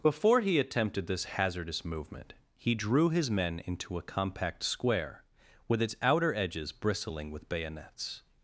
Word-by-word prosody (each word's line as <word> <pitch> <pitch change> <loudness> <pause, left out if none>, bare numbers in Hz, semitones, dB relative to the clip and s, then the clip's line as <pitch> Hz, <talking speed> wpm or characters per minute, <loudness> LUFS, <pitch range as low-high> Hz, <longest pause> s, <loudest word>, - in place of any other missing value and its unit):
Before 185 - +6
he 195 -6 +3
attempted 110 -8 +1
this 90 +1 -2
hazardous 90 -4 -2
movement, 80 -3 -8 0.2
he 120 - +1
drew 120 +10 +4
his 165 -5 +2
men 90 -5 0
into 90 0 -6
a - - -5
compact 95 -2 -3
square, 105 - 0 0.4
with 115 -1 +2
its 110 -1 0
outer 155 +5 +5
edges 80 -7 -2
bristling 85 -8 -3
with 75 0 -12
bayonets. 80 -3 -6
95 Hz, 150 wpm, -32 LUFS, 85-125 Hz, 0.4 s, Before